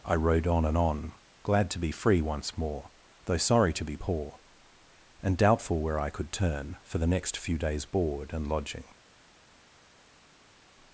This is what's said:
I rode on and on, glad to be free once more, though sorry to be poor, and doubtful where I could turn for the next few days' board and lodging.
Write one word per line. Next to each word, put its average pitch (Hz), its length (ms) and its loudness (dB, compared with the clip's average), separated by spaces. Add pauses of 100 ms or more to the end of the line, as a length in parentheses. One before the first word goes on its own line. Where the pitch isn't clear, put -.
I 90 120 0
rode 82 320 4
on 85 180 4
and 78 120 2
on, 78 360 0 (300)
glad 101 280 2
to - 80 -6
be 82 120 -2
free 95 300 4
once 76 360 -4
more, 76 340 -6 (340)
though 87 120 0
sorry 107 360 4
to - 120 -4
be 76 120 -6
poor, 76 440 -6 (840)
and 95 140 2
doubtful 104 440 4
where 78 180 0
I 73 120 -2
could - 220 -8
turn 78 500 -4
for - 160 -6
the 82 80 2
next 87 300 0
few 82 220 -4
days' 76 260 -2
board 73 480 -2
and 78 140 -4
lodging. 76 380 -4 (2000)